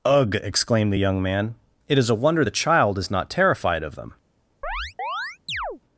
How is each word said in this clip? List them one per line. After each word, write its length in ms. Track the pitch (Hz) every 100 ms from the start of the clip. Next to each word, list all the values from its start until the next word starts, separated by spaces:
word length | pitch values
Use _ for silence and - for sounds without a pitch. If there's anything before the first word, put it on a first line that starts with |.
"Ugh!" 280 | 123 143 120
exclaimed 580 | 101 101 - - 113 104
the 80 | 98
young 240 | 98 95
man. 340 | 95 98 107 117 _ _ _
"It 120 | 139
is 100 | 120
a 60 |
wonder 320 | 110 143 165
the 80 | 117
child 480 | - 151 165 113 98
is 100 | 92
not 220 | 95 -
terrified 520 | - 190 139 92 82
of 140 | 78 64
them." 160 | 57 - _ _ _ _ 679 960 - - 855 1077 - - - - 605 339 _